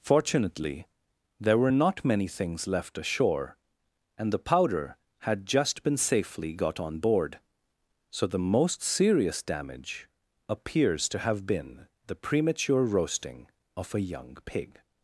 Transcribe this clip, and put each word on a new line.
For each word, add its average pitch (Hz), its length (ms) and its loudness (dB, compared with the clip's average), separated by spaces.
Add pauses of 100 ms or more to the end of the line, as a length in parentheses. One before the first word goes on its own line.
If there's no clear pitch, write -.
Fortunately 98 840 2 (520)
there 107 180 4
were 127 140 4
not 151 340 2
many 104 220 2
things 87 400 -6
left 92 320 -4
ashore, 78 580 -2 (640)
and 110 140 -2
the 101 60 0
powder 107 580 0 (240)
had 101 260 -2
just 139 360 0
been 147 140 0
safely 90 560 -2
got 82 280 -4
on 80 180 -6
board, 85 400 0 (720)
so - 160 -4
the 95 120 -4
most 107 440 2
serious 180 600 2
damage 67 680 -8 (400)
appears 107 640 0
to - 80 -4
have 104 280 -2
been 73 400 -4 (200)
the 92 100 -8
premature 151 680 0
roasting 82 640 -2 (300)
of - 180 -8
a 104 60 0
young 67 360 -8 (100)
pig. - 340 -8 (240)